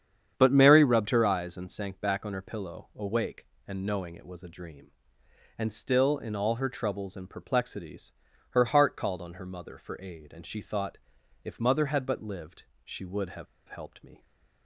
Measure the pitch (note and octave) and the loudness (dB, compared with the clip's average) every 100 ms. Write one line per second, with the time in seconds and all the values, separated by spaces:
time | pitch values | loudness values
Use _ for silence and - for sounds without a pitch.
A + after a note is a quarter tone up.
0 | _ _ _ _ C3 C3+ C#3 D3+ C#3+ A#2 | _ _ _ _ 6 10 10 10 8 4
1 | G#2+ A#2+ G#2+ F#2 F2+ F2+ F#2 - G2+ - | 4 2 4 2 -2 -8 -10 -6 -8 -4
2 | G2+ G2 G#2+ G2 - A2 F#2 F2 - - | -2 -2 -4 -6 -6 -8 -6 -10 -14 -8
3 | G2+ A2+ F#2+ - _ _ - G2 G2 G2+ | -2 -2 -2 -8 _ _ -10 -6 -2 -2
4 | F2 E2+ E2+ F2+ F2 E2+ E2+ C#2+ C#2+ _ | -4 -12 -14 -14 -14 -12 -12 -14 -20 _
5 | _ _ _ _ _ - A2 - - B2+ | _ _ _ _ _ -6 -4 -4 0 2
6 | C3+ D3 A#2 G#2 G#2 A#2 C3 - A2 G2 | 4 0 -4 -2 0 0 -4 -2 -4 -4
7 | G2 F#2+ F#2 G#2+ - B2 - G2+ D#2+ E2 | -8 -8 -10 -12 -2 -2 -2 -10 -10 -14
8 | - _ _ _ _ B2 A#2+ D3 C#3+ - | -18 _ _ _ _ 0 4 4 4 2
9 | G#2+ F2+ F2 F2 F#2 F2+ F2 - - F#2+ | -4 -4 -8 -10 -10 -10 -10 -14 -12 -10
10 | F#2+ E2 - E2+ - A2 - G#2 G2 - | -10 -12 -14 -16 -10 -10 -4 -4 -4 -8
11 | _ _ _ _ G#2+ - A#2 C#3 C#3+ D3 | _ _ _ _ -14 -2 0 2 0 0
12 | C3 - G#2+ F#2+ D#2+ - _ _ - - | -2 -6 -4 -8 -10 -16 _ _ -16 -10
13 | F2+ G2+ F#2 F2 E2 _ _ - D#2 - | -6 -4 -4 -8 -14 _ _ -12 -12 -16
14 | C2+ B1+ _ _ _ _ | -20 -20 _ _ _ _